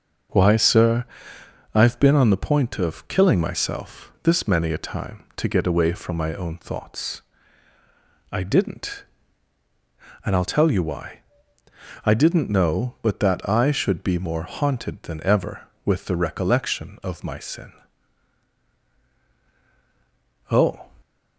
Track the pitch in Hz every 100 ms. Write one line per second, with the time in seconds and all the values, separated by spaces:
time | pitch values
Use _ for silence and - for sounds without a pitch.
0 | _ _ _ 104 95 110 - 113 113 117
1 | - - - - - _ _ 107 117 -
2 | 139 147 123 95 - 147 123 - 87 -
3 | - - 190 98 82 80 - 95 - -
4 | - _ - 170 - 87 82 80 - -
5 | - - - - 110 95 90 85 82 82
6 | - 82 80 - 87 80 - - - -
7 | - - _ _ _ _ _ _ _ _
8 | _ _ _ 98 92 139 - - - -
9 | - _ _ _ _ _ _ _ _ _
10 | - - - 92 87 - 160 104 80 73
11 | - - _ _ _ _ _ _ - -
12 | 110 110 156 170 - 101 85 82 123 -
13 | 113 - 98 87 98 110 135 139 - 92
14 | 98 87 87 82 82 - 143 131 - 71
15 | - 78 95 101 - - - _ - 92
16 | - 87 80 - 92 123 - - 82 98
17 | 95 87 82 69 - - 71 _ _ _
18 | _ _ _ _ _ _ _ _ _ _
19 | _ _ _ _ _ _ _ _ _ _
20 | _ _ _ _ _ 113 160 - - -
21 | _ _ _